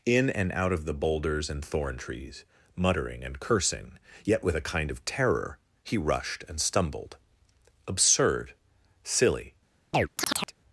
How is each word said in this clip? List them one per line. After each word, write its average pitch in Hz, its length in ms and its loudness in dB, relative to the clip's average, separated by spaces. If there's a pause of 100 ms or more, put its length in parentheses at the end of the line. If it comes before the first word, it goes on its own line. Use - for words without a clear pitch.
In 127 260 4
and 95 220 0
out 92 200 2
of 78 120 -2
the 76 100 -2
boulders 78 540 0
and 73 140 -6
thorn 69 340 -4
trees, 64 460 -12 (320)
muttering 64 480 0
and 67 160 -10
cursing, 62 600 0 (260)
yet 104 180 2
with 85 120 2
a 78 60 0
kind 76 280 -2
of 64 160 -8
terror, 85 540 0 (240)
he - 140 -2
rushed 73 500 -2
and 82 120 -8
stumbled. - 580 0 (680)
Absurd! 92 680 2 (500)
Silly! 73 520 2 (1160)